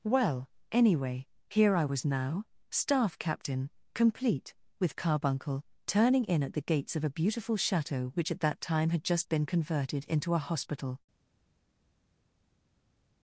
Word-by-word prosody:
Well, 215 - +1 0.2
anyway, 140 - +3 0.2
here 210 -1 +5
I 165 -3 +3
was 140 -2 -2
now, 140 +7 -1 0.3
staff 255 - +2
captain, 140 -4 -3 0.2
complete, 230 - +1 0.2
with 175 -6 0
carbuncle, 140 -3 -1 0.2
turning 245 +4 +4
in 175 -6 +1
at 140 - -3
the 150 -1 -3
gates 155 -1 -1
of 155 - -2
a 155 - +1
beautiful 210 - -1
chateau 145 -10 0
which 165 -2 -1
at - - -3
that 155 -2 0
time 160 0 +1
had 165 -2 -1
just 175 0 +1
been 150 -2 +1
converted 150 -4 -1
into 160 +2 0
a 170 - +3
hospital. 140 -4 -4
160 Hz, 140 wpm, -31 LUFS, 140-195 Hz, 0.3 s, here